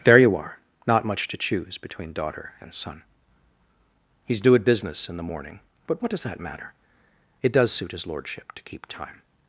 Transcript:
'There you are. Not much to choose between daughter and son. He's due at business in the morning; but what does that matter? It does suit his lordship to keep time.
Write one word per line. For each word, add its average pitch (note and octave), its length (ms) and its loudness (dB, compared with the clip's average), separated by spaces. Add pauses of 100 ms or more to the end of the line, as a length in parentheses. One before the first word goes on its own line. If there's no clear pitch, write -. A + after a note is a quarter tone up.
'There A#2+ 140 10
you A#2+ 180 8
are. - 240 -10 (280)
Not A#2 180 2
much G#2 220 -4
to - 100 -12
choose F#2 400 -6
between - 340 -12
daughter D#2 480 -8
and - 140 -16
son. - 300 -12 (1200)
He's A2 160 -2
due B2+ 140 8
at A2 80 4
business G2+ 460 0
in F2 80 -8
the E2+ 60 -6
morning; D#2+ 360 -10 (260)
but - 180 -4
what A#3+ 80 -6
does - 140 -6
that A2 160 -8
matter? - 340 -12 (680)
It B2 100 2
does B2 200 4
suit - 200 -6
his E2+ 140 -10
lordship - 480 -10
to - 80 -18
keep - 240 -16
time. - 360 -14 (280)